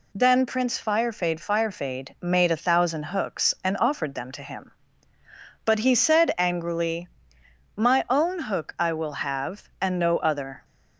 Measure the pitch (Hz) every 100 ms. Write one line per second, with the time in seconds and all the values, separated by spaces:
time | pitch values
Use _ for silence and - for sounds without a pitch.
0 | _ 196 247 254 254 254 247 - - 214
1 | 240 214 170 160 - 208 226 - 135 131
2 | 135 - 175 180 175 160 - 175 175 160
3 | 151 190 143 - - - 190 196 233 294
4 | 147 135 123 139 135 113 - _ _ _
5 | _ _ _ - - _ - 214 247 247
6 | - 311 330 - 180 175 165 170 170 165
7 | 175 _ _ _ _ _ _ - 233 262
8 | - 269 339 370 240 190 151 - 170 160
9 | 156 139 143 135 143 208 - _ 190 180
10 | 170 170 160 143 135 135 _ _ _